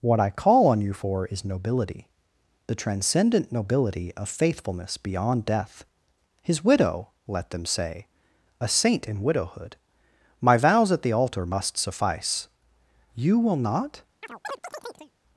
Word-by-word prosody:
What 120 -2 +3
I 100 -1 +2
call 230 - +6
on 110 -4 +4
you 100 -1 -3
for 95 -1 -4
is 95 0 -8
nobility; 100 +5 -4 0.6
the - - -3
transcendent 160 - +1
nobility 110 -6 -2
of 100 0 -9
faithfulness 100 - -3
beyond 105 +5 -3
death. 110 -2 -4 0.6
'His 170 -1 -2
widow!' 275 +5 +3 0.2
let - - -6
them - - -9
say; - - -3 0.5
a - - -3
saint 230 - +3
in 105 -2 -6
widowhood." - - -3 0.6
"My 125 0 +7
vows 210 - +5
at 165 - 0
the 125 - -1
altar 115 -6 0
must 95 +2 -3
suffice." - - -2 0.7
"You 170 - +2
will 220 -8 +2
not? 130 - -3
115 Hz, 135 wpm, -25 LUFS, 100-165 Hz, 0.7 s, My